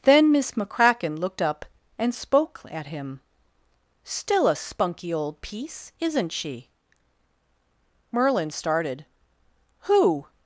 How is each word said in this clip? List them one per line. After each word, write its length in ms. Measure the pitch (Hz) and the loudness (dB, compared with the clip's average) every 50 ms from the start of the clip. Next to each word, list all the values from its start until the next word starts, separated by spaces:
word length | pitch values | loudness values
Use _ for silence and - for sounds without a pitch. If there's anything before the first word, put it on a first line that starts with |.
| - | 6
Then 280 | 269 277 302 311 302 | 6 6 8 8 6
Miss 220 | 294 285 262 - - | 4 4 2 -2 -4
McCracken 640 | 226 202 - - - 233 240 233 233 - 156 151 156 | -6 -6 -6 0 4 4 4 4 2 -4 -6 -4 -4
looked 220 | 175 190 _ - | -6 -6 _ -2
up 240 | 180 151 156 _ - - _ _ _ _ _ | -2 -2 -2 _ -12 -20 _ _ _ _ _
and 180 | - 226 240 240 | -4 -4 -4 -4
spoke 460 | - - _ - 277 311 311 _ - - - | -6 -4 _ 2 2 2 2 _ -20 -18 -12
at 180 | - 160 147 | -12 -12 -10
him: 340 | 139 160 151 139 135 135 135 _ _ _ _ _ _ _ _ _ _ _ _ _ _ _ _ _ | -10 -10 -8 -8 -10 -12 -14 _ _ _ _ _ _ _ _ _ _ _ _ _ _ _ _ _
"Still 440 | - - - - - 403 392 311 | -10 -10 -10 -4 0 0 2 2
a 80 | 196 147 | 2 0
spunky 580 | - - - - - 208 180 170 - - 175 170 | 0 -6 -14 -4 -2 -2 -2 -2 -8 -6 -6 -4
old 280 | 156 151 147 156 _ | -4 -4 -4 -6 _
piece, 500 | - - 208 214 262 339 - - - - _ _ | -14 -12 -10 -12 -12 -12 -14 -16 -18 -20 _ _
isn't 320 | 330 330 311 277 180 160 | -6 -2 -2 -2 -2 -2
she?" 380 | - - - 156 131 120 127 _ _ _ _ _ _ _ _ _ _ _ _ _ _ _ _ _ _ _ _ _ _ _ _ _ _ _ _ _ | -6 -8 -8 -8 -10 -10 -14 _ _ _ _ _ _ _ _ _ _ _ _ _ _ _ _ _ _ _ _ _ _ _ _ _ _ _ _ _
Merlin 400 | - 240 254 277 262 202 160 156 | -2 0 0 2 2 0 -2 -4
started. 540 | - - - 165 156 165 165 143 127 139 151 _ _ _ _ _ _ _ _ _ _ _ _ _ _ _ | -6 -6 -2 0 0 0 0 -2 -6 -8 -12 _ _ _ _ _ _ _ _ _ _ _ _ _ _ _
"Who?" 460 | - - 403 403 349 196 160 143 - _ _ _ _ | 0 2 4 4 6 4 2 0 -6 _ _ _ _